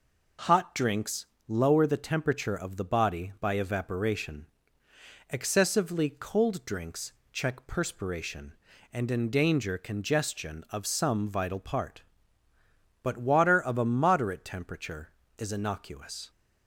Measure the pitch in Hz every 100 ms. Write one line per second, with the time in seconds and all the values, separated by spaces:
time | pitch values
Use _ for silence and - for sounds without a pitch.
0 | _ _ _ - - 175 - - 123 104
1 | 104 - - _ - 110 135 151 151 139
2 | - 160 151 135 - 101 95 95 95 117
3 | 110 85 92 - 104 101 95 98 90 92
4 | 110 104 - 73 78 _ _ _ _ -
5 | - - _ 131 - 196 185 220 175 170
6 | 151 - - 208 226 180 - 95 82 -
7 | - _ _ - 131 127 - - 165 -
8 | 95 85 - 76 71 - _ - _ 120
9 | 120 120 117 139 160 156 98 92 - 104
10 | 98 151 - - 80 80 - 107 104 -
11 | 156 110 104 101 95 95 - 127 82 -
12 | _ _ _ _ _ _ _ _ _ _
13 | 127 120 123 147 170 180 127 123 117 120
14 | 160 180 107 90 - 95 85 87 - 78
15 | 80 _ _ - 104 104 104 95 - -
16 | - - - _ _ _